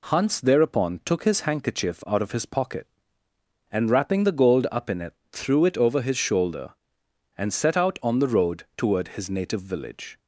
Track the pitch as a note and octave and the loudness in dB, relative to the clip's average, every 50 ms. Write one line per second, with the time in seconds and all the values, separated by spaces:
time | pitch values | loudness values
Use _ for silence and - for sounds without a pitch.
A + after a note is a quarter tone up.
0 | - - D3+ E3+ G3+ G#3+ - - - B2+ C3 D3 D#3+ D#3 - A2+ F#2 E2+ F2 F2 | -2 0 0 2 2 0 -2 0 4 4 6 6 4 2 2 0 0 0 -2 -6
1 | _ - E3 - - G#3+ G#3 - - D3+ D3+ D3 - A#2+ - - - F2+ E2+ - | _ -2 -2 0 2 0 0 0 -2 -4 -4 -2 -4 -6 -4 -2 -4 -4 -4 -6
2 | - - G#2 G#2 G#2+ - - A#2 - _ - C3+ C3 - - - - _ _ _ | -4 -2 0 0 0 -2 -4 -8 -8 _ -4 -4 -4 -4 -6 -12 -12 _ _ _
3 | _ _ _ _ _ _ _ _ _ _ _ _ _ _ - A2 A#2 A2 A#2 C3 | _ _ _ _ _ _ _ _ _ _ _ _ _ _ -4 -2 2 4 2 2
4 | C#3+ - G3 G3 G3+ G3+ E3+ C3+ C3 B2 B2 C3 A#2+ - - A#2+ - - G2 F2+ | 2 2 0 2 2 0 2 4 6 6 6 4 2 0 -4 -4 -4 -4 -6 -6
5 | E2+ E2 _ _ _ _ - - - - C3+ D3 E3 F#3 - - A#2+ A#2 B2 C#3+ | -6 -10 _ _ _ _ -16 -10 -2 0 2 4 2 2 2 2 2 2 2 0
6 | A#2 C3 C3 - - - G#2+ F#2 F2+ F2+ D#2 C#2+ C2 - _ _ _ _ _ _ | -2 -2 -4 -2 -2 0 2 2 0 0 -4 -8 -12 -12 _ _ _ _ _ _
7 | _ _ _ _ _ _ _ - G2 G#2 - - - D#3 - F#3 F3+ F#3+ F#3 - | _ _ _ _ _ _ _ -6 -6 -4 -4 0 0 0 2 2 0 0 -2 -2
8 | - A#2 A#2 B2+ C#3 C3 A#2 G2+ F2+ F2 F2 E2+ - _ _ - B2+ G#2+ G2+ F2+ | -2 0 0 2 2 4 4 2 2 2 -2 -6 -12 _ _ -2 0 2 2 0
9 | F2+ - - - F#2 F#2 G2 F#2+ F#2 - A2+ G2+ F#2 F#2+ F#2 D#2 B1+ A#1 A1+ - | -2 -4 -8 -10 -8 -4 -4 -4 -4 -4 -6 -6 -6 -8 -8 -8 -8 -12 -12 -14
10 | - - - _ _ | -16 -18 -18 _ _